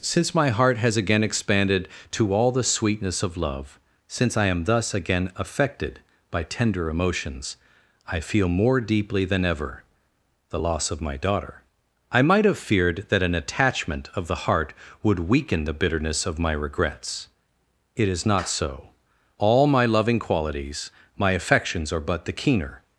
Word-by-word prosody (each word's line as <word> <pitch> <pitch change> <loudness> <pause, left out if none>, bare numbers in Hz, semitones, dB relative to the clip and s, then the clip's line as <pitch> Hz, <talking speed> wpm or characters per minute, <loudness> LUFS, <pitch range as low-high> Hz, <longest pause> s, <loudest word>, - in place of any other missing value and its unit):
Since 170 -1 +1
my 160 -4 +4
heart 130 +2 +4
has 115 0 +1
again 110 -1 +3
expanded 100 -2 +1 0.2
to 110 -4 +1
all 120 +5 +4
the 130 0 0
sweetness 105 -5 +1
of 90 -4 -4
love, 70 -5 -6 0.3
since 125 -2 0
I 105 -2 +3
am 90 -2 0
thus 115 +2 +1
again 95 -1 -1
affected - - -3 0.3
by - - -2
tender 95 -8 -1
emotions, 90 +2 -3 0.5
I - - -3
feel 100 -5 0
more 115 +9 +3
deeply 105 -3 0
than 95 -1 0
ever 75 -5 -3 0.7
the - - -5
loss 80 -1 -1
of - - -7
my 70 -4 -5
daughter. - - -3 0.5
I 120 - +6
might 195 +9 +6
have 190 -7 +4
feared 95 0 0
that 100 -2 +3
an 85 -1 +1
attachment 75 -3 -1
of - - -5
the - - -4
heart - - +1 0.3
would 95 -6 +1
weaken 110 - +1
the 80 -1 -5
bitterness 80 -3 0
of 85 -3 -5
my 80 -2 0
regrets. 75 -1 -4 0.7
It 110 - +2
is 90 -3 -2
not 95 -6 +2
so; - - -4 0.5
all 120 +8 +5
my 130 -4 +5
loving 110 +1 +3
qualities 75 -8 -4 0.3
my 95 -1 +2
affections 80 -3 +1
are 85 -2 -2
but - - -4
the - - -5
keener. - - -1
95 Hz, 165 wpm, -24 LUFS, 85-110 Hz, 0.7 s, I